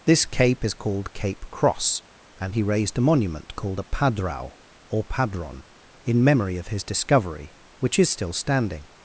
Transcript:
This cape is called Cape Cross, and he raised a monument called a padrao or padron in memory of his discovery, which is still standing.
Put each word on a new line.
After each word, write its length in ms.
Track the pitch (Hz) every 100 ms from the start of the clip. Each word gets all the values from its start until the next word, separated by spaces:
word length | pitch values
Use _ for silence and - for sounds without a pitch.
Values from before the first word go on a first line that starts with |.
This 200 | - 160
cape 400 | - - 127 127
is 80 | 110
called 400 | - 110 98 98
Cape 320 | - 101 92 -
Cross, 500 | - 139 - - - - - - -
and 160 | 92
he 140 | 110
raised 340 | 101 104 104 -
a 40 |
monument 540 | 131 156 98 80 -
called 240 | - 101 95
a 40 |
padrao 720 | 92 - 139 107 92 67 64 - - - -
or 160 | 110
padron 640 | 104 - 123 95 76 65 - - - -
in 200 | - 120
memory 340 | 131 143 95 90
of 120 | -
his 140 | 101
discovery, 720 | - 101 - 139 92 76 73 - - -
which 220 | 127 -
is 100 | 175
still 240 | - 90
standing. 540 | - - 135 110 85 76 -